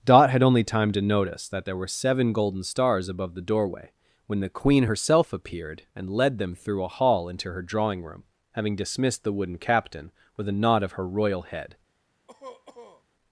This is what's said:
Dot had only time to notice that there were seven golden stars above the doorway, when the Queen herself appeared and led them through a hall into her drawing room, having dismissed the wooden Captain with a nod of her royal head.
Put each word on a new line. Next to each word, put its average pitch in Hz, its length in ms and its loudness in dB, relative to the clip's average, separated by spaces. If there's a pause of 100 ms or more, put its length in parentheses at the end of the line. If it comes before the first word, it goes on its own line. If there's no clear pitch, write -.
Dot 131 280 8
had 127 100 4
only 127 220 6
time 107 300 0
to 101 80 0
notice 101 460 0
that 95 180 -8
there 95 120 -6
were 92 100 -6
seven 131 460 0
golden 101 300 -2
stars 104 440 0
above 92 280 -8
the 92 60 -10
doorway, 101 500 -2 (340)
when 104 140 -4
the 95 100 -2
Queen 139 360 4
herself 151 500 2
appeared 80 500 -12 (100)
and 95 160 -8
led 123 280 0
them 90 180 -4
through 98 280 -4
a 90 100 -8
hall 107 340 2
into 87 240 -10
her 90 100 -8
drawing 104 400 -2
room, 80 220 -16 (280)
having 107 240 -2
dismissed 120 480 -2
the 104 80 0
wooden 92 260 -4
Captain 107 540 -2 (240)
with 101 120 -6
a 101 60 -2
nod 110 300 2
of 92 100 -6
her 92 160 -6
royal 98 360 -2
head. - 340 -12 (1500)